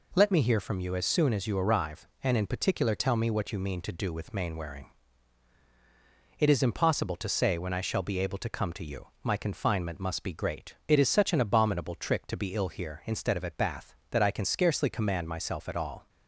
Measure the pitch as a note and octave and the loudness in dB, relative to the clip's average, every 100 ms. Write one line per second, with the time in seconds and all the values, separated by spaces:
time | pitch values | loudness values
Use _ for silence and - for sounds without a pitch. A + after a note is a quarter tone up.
0 | _ - G#3 F3 A2+ A2 - F#2+ F2+ F#2 | _ 4 6 6 4 2 0 -4 -2 -2
1 | - - D3 G#2 G#2+ G2 F#2+ G#2 D#2 D2+ | 0 2 2 2 0 0 2 2 0 -8
2 | - _ C3+ A#2+ G2+ A#2 - - A#2 G#2 | -18 _ 0 0 0 0 -2 0 0 0
3 | - A#2 A2+ G#2+ G#2 G2+ F#2+ F2+ - E2 | 0 2 2 0 -2 -4 -2 -4 -6 -4
4 | F#2+ D#2+ - G2+ F2 D#2+ D2+ C#2+ - _ | -4 -4 -6 -4 -4 -4 -8 -10 -14 _
5 | _ _ _ _ _ _ _ _ _ _ | _ _ _ _ _ _ _ _ _ _
6 | _ _ _ _ D3 C3 B2+ - E3 D3+ | _ _ _ _ 4 4 4 4 2 2
7 | G#2 F2 - - A2+ E2+ F2+ F#2 - G#2+ | -2 -2 -4 0 2 2 -2 -2 -2 -2
8 | F2+ F#2 F#2+ F#2+ A2+ - F#2 - D#2 C2+ | -2 0 0 -2 -6 -2 -4 -2 -8 -8
9 | - _ A#2+ G#2 G#2+ - B2+ G2+ F2 E2 | -12 _ -2 -2 -2 -2 0 0 -2 -2
10 | F#2 - G2 E2 G2 D#2 - - - D3 | -4 -4 -6 -4 -4 -4 -12 -18 2 4
11 | C3+ - G3 D#3 A2 A2+ A2 F2 E2 F2 | 6 4 4 2 4 4 4 2 -4 -8
12 | - B2+ - F#2+ G2 G#2 F#2 - D#2+ D2+ | -2 -2 -2 -6 -4 -2 -4 -4 -8 -8
13 | - A2 - F2+ F2 - F#2+ D2 - - | -6 -4 -2 -2 -4 -2 -4 -4 -14 -20
14 | _ A#2 G#2 - G2 - F3+ - B2+ - | _ 0 2 0 -4 2 0 2 -2 0
15 | G#2 F#2 E2 E2 - E2 - F2 D2+ - | 0 0 -2 -6 -4 -6 -4 -4 -4 -8
16 | _ _ | _ _